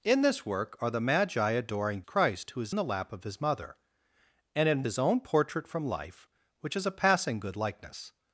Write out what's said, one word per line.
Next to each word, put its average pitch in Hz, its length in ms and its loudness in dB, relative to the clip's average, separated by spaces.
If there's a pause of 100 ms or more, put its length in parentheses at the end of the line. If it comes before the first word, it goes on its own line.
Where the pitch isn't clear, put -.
In 262 200 4
this 277 240 2
work 101 320 -2
are 117 120 0
the 113 100 0
Magi 131 500 2
adoring 104 520 -2
Christ, 131 500 0
who 127 100 -6
is 107 140 -4
the 202 100 0
lap 98 280 -4
of 95 100 -12
His 104 180 -8
Mother, 147 360 -4 (760)
and 156 140 4
in 139 140 2
his 117 160 -2
own 175 240 2
portrait 156 440 0
from 156 220 -4
life, 82 400 -6 (320)
which 147 160 -6
is 190 100 -4
a 196 60 0
passing 190 480 2
good 95 160 -6
likeness. - 560 -6 (220)